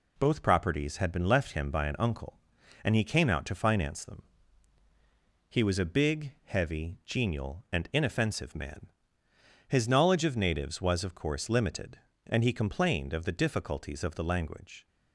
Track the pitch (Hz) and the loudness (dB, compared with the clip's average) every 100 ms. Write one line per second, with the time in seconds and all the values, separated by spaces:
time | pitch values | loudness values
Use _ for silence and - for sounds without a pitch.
0 | _ _ 139 156 - 90 85 76 73 - | _ _ 0 2 4 4 4 -2 -4 -2
1 | 87 87 90 131 - - 71 76 73 73 | -2 0 4 2 2 -4 -2 0 -2 0
2 | 117 113 - _ _ _ - - - 110 | -2 -2 -10 _ _ _ -20 -6 2 2
3 | 104 165 151 76 - 98 110 110 73 - | 4 2 4 2 -2 0 2 2 0 -4
4 | - - _ _ _ _ _ _ _ _ | -14 -16 _ _ _ _ _ _ _ _
5 | _ _ _ _ _ 123 104 95 85 139 | _ _ _ _ _ 2 2 2 0 2
6 | 147 156 143 - _ 98 82 78 82 90 | 2 0 -8 -14 _ -2 0 -4 -6 -10
7 | - 131 113 73 67 78 - 87 - 143 | -6 -2 0 -2 -6 -10 -4 -4 -2 -2
8 | 143 - 110 - - - 71 - - _ | -2 0 -2 -2 -8 -10 -10 -12 -20 _
9 | _ _ _ _ _ _ _ 135 113 131 | _ _ _ _ _ _ _ 0 4 6
10 | 175 185 156 120 95 73 71 - 90 87 | 6 4 2 2 0 0 -4 -2 0 0
11 | 95 - 80 69 - 117 98 - - - | -2 -6 -6 -4 0 0 0 -4 -14 -16
12 | _ _ - 113 120 117 104 - 180 95 | _ _ -2 0 0 0 -4 0 0 0
13 | 67 80 82 85 160 - - 73 - 71 | -2 -4 -4 -2 -2 -2 -4 -8 -6 -6
14 | 82 - 82 87 80 - - - _ _ | -6 -4 -2 -2 -2 -8 -16 -20 _ _
15 | _ | _